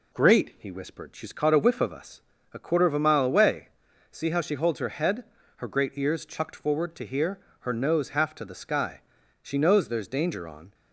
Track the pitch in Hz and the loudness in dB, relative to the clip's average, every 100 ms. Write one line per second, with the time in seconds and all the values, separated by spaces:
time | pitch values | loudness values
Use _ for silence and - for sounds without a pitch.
0 | _ - 147 226 - _ 101 90 92 - | _ 4 6 6 2 _ -10 -10 -12 -12
1 | 78 - 107 - 151 151 208 240 110 73 | -16 -12 -14 0 4 4 4 2 -2 -4
2 | - - _ _ _ 117 - 175 175 147 | -18 -20 _ _ _ -18 -2 2 2 2
3 | 151 151 131 165 196 85 - _ _ _ | 2 4 4 4 4 2 -12 _ _ _
4 | _ - 160 170 - 139 165 143 120 - | _ -6 -2 -2 -4 -2 -2 0 -6 0
5 | 160 214 - _ _ _ 113 139 139 - | -2 -2 -10 _ _ _ -4 -2 -2 -2
6 | 139 160 - - 156 - 151 147 170 - | -2 -2 -6 -6 -6 -4 -2 -2 -4 -6
7 | 107 135 165 196 _ _ 123 117 139 160 | -6 -2 -2 -4 _ _ -6 -2 0 0
8 | 131 143 156 - 95 92 - 151 127 - | 0 -2 -2 -4 -12 -12 -6 -4 -4 -8
9 | _ _ _ _ - 143 156 208 120 117 | _ _ _ _ -6 0 4 4 2 -4
10 | 101 135 175 104 85 76 90 _ _ | -4 -2 -2 -4 -10 -14 -18 _ _